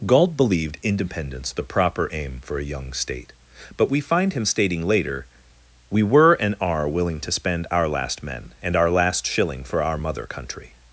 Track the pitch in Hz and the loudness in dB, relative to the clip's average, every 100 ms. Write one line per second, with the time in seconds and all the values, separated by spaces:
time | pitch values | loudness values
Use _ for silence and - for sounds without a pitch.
0 | 98 131 180 147 123 87 78 76 113 101 | 6 6 6 2 2 2 0 -4 -2 -2
1 | 92 - 71 64 62 - - 101 90 - | -2 -4 -6 -8 -8 -8 -2 0 2 0
2 | 85 80 69 64 - 73 71 71 65 65 | -4 -4 -6 -8 -6 -6 -4 -8 -8 -8
3 | - 64 - - _ - - - - 143 | -6 -8 -12 -20 _ -20 -20 0 2 2
4 | - 170 196 139 107 - 98 85 82 107 | 0 0 0 0 -2 0 0 0 0 0
5 | 71 67 - - - - _ _ _ 104 | 0 -6 -10 -20 -20 -20 _ _ _ 2
6 | 104 143 160 170 104 - 92 80 73 82 | 6 8 8 6 0 0 0 0 0 0
7 | 87 78 - - 92 85 82 87 80 71 | 0 -2 -4 -4 -2 -2 0 0 0 0
8 | 65 - 73 64 60 - 90 85 85 90 | -4 -8 -8 -10 -14 -8 -2 2 4 4
9 | 90 - - - 90 65 67 85 78 78 | 2 0 -4 0 0 -2 -4 -2 0 -2
10 | 78 64 57 - 62 - 62 - - | -4 -6 -8 -12 -12 -14 -16 -20 -20